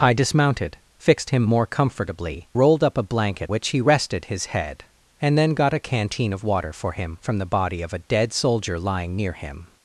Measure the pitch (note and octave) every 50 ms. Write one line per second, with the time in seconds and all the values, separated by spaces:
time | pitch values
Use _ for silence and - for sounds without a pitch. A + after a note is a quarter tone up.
0 | C#3 B2+ A#2+ A2+ C3 - - D3+ C#3+ C#3+ C3+ - - D#2 - - _ _ _ _
1 | - - D3+ - - - C#3 B2+ A#2 G#2 A#2 A#2 A2+ - - - C#3 C3 - -
2 | G#2 F2 F2+ E2+ E2+ E2 E2 F2 - _ _ A#2+ C3 D3+ D#3+ D3 D#3+ C3+ - C3
3 | G#2+ - A#2+ A2+ G#2+ G2+ F#2+ - - - G#2 A2 - - - C3+ A2+ D3 D3+ C#3
4 | - - - F2+ - - G#2+ F#2 - - - G2+ D#2 D2+ C2+ - - _ _ _
5 | _ _ _ _ D3 C#3+ D3 D3+ D#3 D#3 D#3 C#3 D3 C#3 D#3 D3 - - C#3 A2+
6 | G#2 G#2 - - B2 G#2 F#2+ F#2+ A2+ G#2+ G2+ F#2 E2 D#2 - - - F#2+ E2+ -
7 | F#2 E2 D#2+ - - - A2+ G2+ F#2+ F2+ G#2 G2 F#2 F#2 F#2+ E2+ E2+ D#2+ - F2
8 | - _ A#2+ G#2+ A2+ A2+ - - - - A#2 A2+ G2+ - F2+ E2+ F2 G2 F#2+ F2+
9 | F2 F2 F2+ G2+ G#2+ F2+ E2 - - D2 C#2 D#2+ E2+ _ _ _